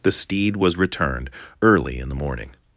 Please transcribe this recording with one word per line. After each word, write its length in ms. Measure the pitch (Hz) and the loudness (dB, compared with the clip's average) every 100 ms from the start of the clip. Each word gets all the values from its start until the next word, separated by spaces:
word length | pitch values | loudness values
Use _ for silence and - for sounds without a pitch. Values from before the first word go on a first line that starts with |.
The 80 | 95 | 2
steed 440 | - - 98 101 | 0 -2 0 0
was 220 | 101 92 85 | 2 0 2
returned 520 | 92 - 73 62 65 - - - | -2 0 -2 -2 -10 -14 -20 2
early 380 | 110 98 64 62 | 4 4 2 -8
in 120 | 65 | -8
the 60 | |
morning. 360 | 67 71 60 - - _ | -6 -4 -6 -10 -18 _